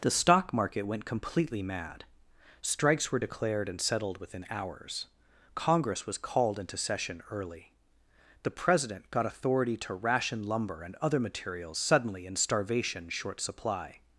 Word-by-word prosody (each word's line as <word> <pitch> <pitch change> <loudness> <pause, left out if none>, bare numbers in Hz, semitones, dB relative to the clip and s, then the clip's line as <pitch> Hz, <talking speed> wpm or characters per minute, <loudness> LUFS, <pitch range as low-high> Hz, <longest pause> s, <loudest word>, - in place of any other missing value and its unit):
The - - +4
Stock 180 +1 +7
Market 105 -3 0
went 105 +2 -4
completely 120 +1 -1
mad. 95 -4 -7 0.5
Strikes 150 0 +3
were 130 - +2
declared 110 -4 -2
and 90 -1 -6
settled 105 -5 +1
within 90 -2 -11
hours. 95 -7 -6 0.5
Congress 165 0 +2
was 105 - -4
called 110 -5 +1
into 95 -4 -8
session 85 -3 -2
early. 90 -6 -8 0.7
The - - -1
President 135 - +2
got 115 -2 +1
authority 130 0 +1
to 95 - -5
ration 115 +2 +1
lumber 105 -6 -3
and 95 +2 -12
other 155 -2 +2
materials 90 -7 -4
suddenly 100 - +3
in 95 - -9
starvation 105 -3 +1
short - - -4
supply. - - -4
105 Hz, 145 wpm, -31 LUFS, 95-125 Hz, 0.7 s, Stock